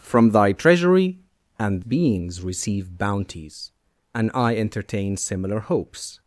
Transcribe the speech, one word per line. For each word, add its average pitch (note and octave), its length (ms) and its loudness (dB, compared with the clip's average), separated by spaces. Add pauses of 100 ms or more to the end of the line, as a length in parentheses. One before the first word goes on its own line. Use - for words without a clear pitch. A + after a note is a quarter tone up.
From A#2 300 4
thy G#2 200 6
treasury F3+ 640 4 (420)
and G2+ 280 -2
beings G2+ 600 0
receive F#2 560 -6
bounties, G2+ 720 -6 (440)
and A2+ 200 0
I A#2 220 0
entertain G2+ 600 -4
similar G2 460 -4
hopes. - 640 -6